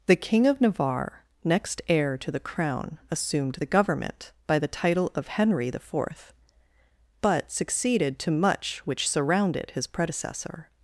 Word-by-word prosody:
The 185 Hz, -, +9 dB
king 225 Hz, +8 st, +4 dB
of 280 Hz, -1 st, +4 dB
Navarre, 160 Hz, -, +1 dB, 0.2 s
next 170 Hz, +4 st, +1 dB
heir 145 Hz, -5 st, +3 dB
to 160 Hz, -, -7 dB
the 150 Hz, -, -3 dB
crown, 155 Hz, -1 st, -4 dB
assumed 145 Hz, -4 st, -1 dB
the 145 Hz, -, -2 dB
government, 195 Hz, +8 st, 0 dB, 0.2 s
by 155 Hz, -, +4 dB
the 150 Hz, -1 st, +1 dB
title 175 Hz, +2 st, +1 dB
of 150 Hz, -, -3 dB
Henry 205 Hz, -, +1 dB
the -, -, -7 dB
Fourth.; -, -, -6 dB, 0.9 s
but -, -, +2 dB
succeeded 215 Hz, -, 0 dB
to -, -, -2 dB
much 170 Hz, +5 st, +1 dB
which 140 Hz, -3 st, 0 dB
surrounded 170 Hz, +4 st, +1 dB
his 130 Hz, -1 st, -3 dB
predecessor. 170 Hz, 0 st, -5 dB
165 Hz, 150 wpm, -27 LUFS, 145-190 Hz, 0.9 s, The